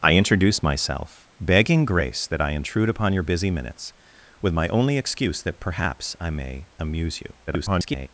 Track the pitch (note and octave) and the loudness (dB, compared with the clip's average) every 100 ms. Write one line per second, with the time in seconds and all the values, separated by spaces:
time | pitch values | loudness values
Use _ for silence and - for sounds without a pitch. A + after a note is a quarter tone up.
0 | D#2+ E2+ G#2 G2+ G2 - D#2+ C2+ - C2+ | 6 6 6 4 4 4 0 0 -2 -6
1 | - - - _ D#2 F#2 A2 E3 C#3 F2 | -8 -16 -20 _ 2 4 6 2 4 2
2 | C2+ - - D#2+ D2 D2+ C#2+ - A2 A2 | 0 -4 -6 -2 -2 -2 -2 0 0 0
3 | G#2 F#2+ F2 F2 G2 E2+ A#1+ - - - | 0 0 0 0 0 -2 -6 -12 -16 -18
4 | - - - - G2 E2 E2 A2 C3+ C#3 | -20 -20 -20 -4 0 2 2 2 2 0
5 | - - C3 - - - - E2 E2+ - | -4 -2 -2 -2 -6 -6 -6 -4 -4 -4
6 | - - E2+ D2+ C2 C2 D2+ - D#2 D#2+ | -10 -8 -6 -4 -6 -10 -14 -8 -4 -2
7 | E2 - - - - D2 F#2+ F2+ - - | -4 -6 -14 -12 -6 -4 0 -2 -2 -6
8 | C2 | -6